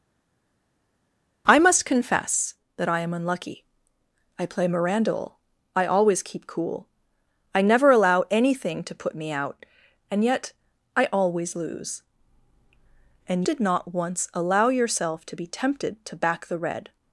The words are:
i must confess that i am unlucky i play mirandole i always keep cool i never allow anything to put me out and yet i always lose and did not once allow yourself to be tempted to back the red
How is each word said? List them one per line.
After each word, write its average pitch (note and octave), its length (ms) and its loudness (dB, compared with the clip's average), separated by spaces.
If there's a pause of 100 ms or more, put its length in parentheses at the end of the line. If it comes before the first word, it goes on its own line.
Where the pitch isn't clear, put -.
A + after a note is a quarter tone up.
(1500)
i C4 120 8
must F4 240 6
confess - 680 -2 (220)
that F3 120 -2
i E3+ 120 -2
am E3+ 140 -4
unlucky F3 500 -6 (720)
i F3+ 100 -4
play F3+ 200 -2
mirandole F3 720 -2 (400)
i F#3 100 2
always G3 380 4
keep - 240 -14
cool - 400 -6 (680)
i G3 80 4
never A#3+ 280 6
allow F#3 420 4
anything G#3+ 500 0
to - 140 -12
put - 180 -8
me D#3 160 -8
out C#3 340 -6 (460)
and G3+ 140 0
yet B3 280 -2 (440)
i B3 160 4
always F3 420 -2
lose - 480 -10 (1300)
and F3+ 160 -2
did C#4+ 180 0
not F3+ 320 0
once F3 440 -4
allow F#3 320 2
yourself A3+ 580 -2
to - 100 -12
be F3 140 -10
tempted - 560 -4
to - 140 -12
back E3+ 300 -2
the F3 100 -4
red - 320 -6 (220)